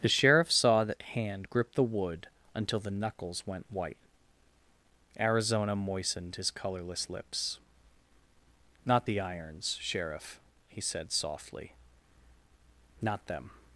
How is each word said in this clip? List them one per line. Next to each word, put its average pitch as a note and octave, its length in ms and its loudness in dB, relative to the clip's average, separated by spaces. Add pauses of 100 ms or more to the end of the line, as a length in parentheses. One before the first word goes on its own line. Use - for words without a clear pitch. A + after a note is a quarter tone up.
The B2+ 80 2
sheriff D3+ 420 6
saw A2 320 6
that G#2+ 200 -2 (100)
hand G2+ 360 -4
grip - 260 0
the C#3 80 6
wood F#2+ 440 0 (280)
until A2 240 0
the G2+ 120 -6
knuckles G2+ 540 -6
went F#2+ 260 -8
white. F2+ 260 -6 (1200)
Arizona A2 560 2
moistened F#2+ 640 -4
his F#2 120 -2
colorless F2+ 640 -6
lips. - 480 -6 (1200)
"Not B2 220 4
the G#2 160 0
irons, E2+ 600 -4
sheriff," D#2+ 580 -6 (300)
he - 140 -10
said - 300 -6
softly. - 600 -6 (1300)
"Not G#2+ 260 -2
them!" C#2+ 260 -8 (220)